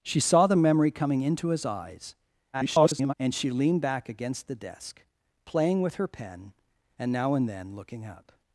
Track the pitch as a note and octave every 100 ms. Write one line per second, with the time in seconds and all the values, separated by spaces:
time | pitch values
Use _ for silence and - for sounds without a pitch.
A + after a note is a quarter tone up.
0 | - D#3 - E3+ F#3+ F#3 D#3+ D#3 D3+ -
1 | D3 C3+ C#3 E3 E3+ D#3+ B2+ G2+ E2+ F2
2 | - - _ _ _ C3+ C3 E3 D#3 -
3 | C3+ C#3 C3 - C#3 B2 D3 F3 C#3+ C3
4 | - G#2+ B2 B2+ - B2 G2 E2+ - -
5 | _ _ _ _ - E3 D#3+ F#3+ F3+ -
6 | F#3+ - G#2 F2+ G2+ _ _ _ _ -
7 | B2 B2 C3+ C#3+ A#2+ G2 F#2 G2+ G2+ A#2
8 | A2 F2 _ _ _